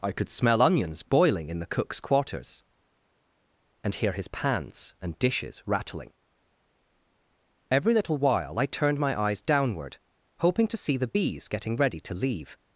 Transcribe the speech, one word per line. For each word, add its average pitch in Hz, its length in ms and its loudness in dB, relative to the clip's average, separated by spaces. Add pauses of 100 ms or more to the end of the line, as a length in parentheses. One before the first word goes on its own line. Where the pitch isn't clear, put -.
I 101 80 -2
could 95 180 -4
smell 117 340 4
onions 110 400 2
boiling 127 460 2
in 85 100 -4
the 85 80 -6
cook's - 320 -4
quarters, - 640 -2 (1200)
and 101 120 -2
hear 107 160 0
his 92 160 -6
pans - 720 -4
and 85 180 -6
dishes - 460 -2
rattling. 82 460 -4 (1600)
"Every 151 220 4
little 196 240 2
while 98 420 2
I 131 60 4
turned 147 340 0
my 135 200 0
eyes 104 220 0
downward, 117 580 0 (400)
hoping 180 280 2
to 220 100 -4
see 135 200 0
the 123 160 -2
bees 143 380 -2
getting 113 280 -4
ready 139 240 0
to - 140 -8
leave. 95 420 -4 (200)